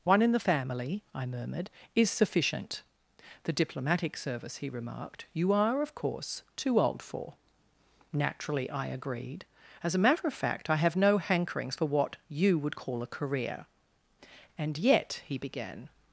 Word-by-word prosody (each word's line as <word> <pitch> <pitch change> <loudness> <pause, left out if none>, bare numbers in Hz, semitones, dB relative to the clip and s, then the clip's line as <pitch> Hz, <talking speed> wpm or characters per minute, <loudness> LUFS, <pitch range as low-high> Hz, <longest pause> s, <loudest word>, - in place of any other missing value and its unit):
"One 195 +5 +7
in 235 - +6
the 235 -3 +1
family," 135 +3 0
I 130 - -5
murmured, 125 +10 -6 0.2
"is 230 -2 +6
sufficient." 190 - +1 0.6
"The 165 - -1
diplomatic 160 +1 0
service," 125 -4 -6
he 140 - -6
remarked, 120 -2 -9
"you 180 +3 +2
are, 215 +7 +4
of 295 0 -3
course, - - -4
too 250 -5 +3
old - - +2
for." - - -9 0.8
"Naturally," 145 -2 -1
I 140 -2 -3
agreed; 130 0 -7 0.4
"as 170 +1 0
a 185 +3 +4
matter 300 +8 +6
of - - -5
fact, - - -3
I 155 - +5
have 170 +2 +3
no 200 +2 +6
hankerings 175 -7 0
for 160 - +1
what 145 -1 +1
you 170 +3 +4
would 150 0 -3
call 120 -2 -5
a - - -11
career." 140 -4 -3 0.9
"And 150 0 -3
yet" 475 - +4
he - - -4
began. - - -8
160 Hz, 160 wpm, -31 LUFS, 135-200 Hz, 0.9 s, One